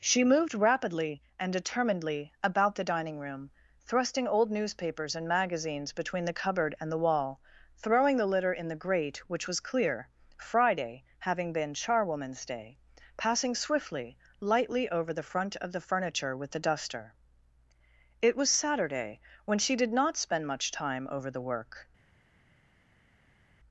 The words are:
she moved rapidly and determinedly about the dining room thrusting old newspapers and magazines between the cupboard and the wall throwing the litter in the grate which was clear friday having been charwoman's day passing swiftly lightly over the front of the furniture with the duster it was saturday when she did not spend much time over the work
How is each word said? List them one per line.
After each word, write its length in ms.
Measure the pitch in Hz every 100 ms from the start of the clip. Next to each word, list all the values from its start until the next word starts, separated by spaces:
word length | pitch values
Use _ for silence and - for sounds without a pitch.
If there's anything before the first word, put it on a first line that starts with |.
she 200 | - 247
moved 320 | 254 285 330
rapidly 640 | 220 214 254 214 165 156 143 _ -
and 160 | 185
determinedly 800 | 185 - 247 240 185 160 147 147 _
about 320 | 202 190 202
the 160 | 202 185
dining 300 | 170 160 151
room 320 | 143 135 139 _ - -
thrusting 460 | - 247 247 269 247
old 220 | 208 226
newspapers 680 | 214 208 - 170 160 151
and 120 | 165 165
magazines 680 | 175 185 170 160 147 143
between 320 | - 160 185
the 80 | 175
cupboard 420 | 170 196 185 156 -
and 120 | 160
the 60 | 160
wall 420 | 165 151 135 135 - - - -
throwing 400 | 214 240 277 262
the 80 |
litter 260 | 202 190 185
in 160 | 175 165
the 80 |
grate 440 | 156 180 185 147 - -
which 180 | - -
was 120 | 180
clear 500 | - 262 175 117 - _ - -
friday 640 | - 233 240 165 120 127 _ _
having 340 | 185 180 175
been 220 | 160 151
charwoman's 720 | 143 - 233 190 151 135 131 -
day 320 | 120 110 135 - - -
passing 380 | - 220 233 254
swiftly 640 | 233 - 302 - 151 120 - - -
lightly 500 | 202 233 254 247 254
over 240 | 170 165
the 80 | 160
front 340 | - 180 196 -
of 140 | 180
the 100 | 175
furniture 540 | - 185 180 - 139
with 140 | 131 139
the 100 | 156
duster 540 | 160 156 - 120 110 _ _ _ _ _ _ _ _ _ _ _
it 120 | 233
was 140 | 247 277
saturday 720 | - 302 285 160 135 110 107 - -
when 140 | - 208
she 160 | -
did 180 | 254 240
not 240 | 240 302 320
spend 300 | - 165 151
much 240 | 131 -
time 360 | - 147 131 135
over 180 | 139 131
the 120 | 127
work 460 | 127 117 113 - - _ _ _ _ _ _ _ _ _ _ _ _ _ _ _ _ _ -